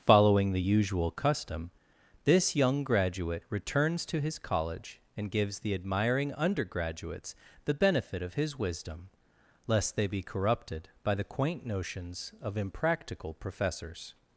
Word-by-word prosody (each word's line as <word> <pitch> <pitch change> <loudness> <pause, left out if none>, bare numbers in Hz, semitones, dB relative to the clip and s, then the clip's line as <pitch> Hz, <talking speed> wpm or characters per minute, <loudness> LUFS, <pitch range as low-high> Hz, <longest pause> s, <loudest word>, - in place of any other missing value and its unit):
Following 105 -2 +8
the 95 -1 +1
usual 95 -3 +2
custom, 90 - -1 0.5
this 185 -2 +6
young 140 0 +3
graduate 90 -8 +1
returns 145 - +1
to 160 - -2
his 155 +1 -3
college 80 +1 -4 0.2
and 105 -1 -4
gives 105 0 -1
the 105 -1 -2
admiring 105 +10 +1
undergraduates 90 - -3 0.3
the 150 - +2
benefit 145 - +2
of 90 0 -7
his 145 -1 -2
wisdom, 85 0 -5 0.6
lest 110 -3 +2
they 105 - +2
be 100 0 -3
corrupted 95 -4 -2
by 105 - +2
the 100 - -2
quaint 140 - -2
notions 95 - -6
of 105 -2 -5
impractical 110 - -2
professors. 80 - -5
105 Hz, 135 wpm, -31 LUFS, 90-140 Hz, 0.6 s, Following